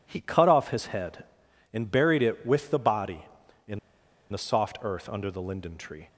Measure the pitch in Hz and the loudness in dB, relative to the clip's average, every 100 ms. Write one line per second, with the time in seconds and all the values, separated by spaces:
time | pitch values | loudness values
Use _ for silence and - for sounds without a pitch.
0 | _ 175 - - 175 151 - 120 - 104 | _ -12 2 4 8 6 4 -6 -4 -6
1 | 87 - - _ _ _ _ 113 110 120 | -6 -12 -20 _ _ _ _ -6 0 2
2 | 160 156 117 107 117 143 - 147 113 107 | 4 4 2 0 0 0 2 0 2 0
3 | 98 82 - - _ _ - 104 _ _ | -4 -10 -16 -20 _ _ -12 -12 _ _
4 | _ _ _ 104 - 113 104 - 110 90 | _ _ _ -8 0 0 0 -4 -6 -6
5 | - 107 98 92 92 95 85 82 - 78 | -8 -8 -6 -6 -8 -8 -10 -14 -16 -16
6 | - | -18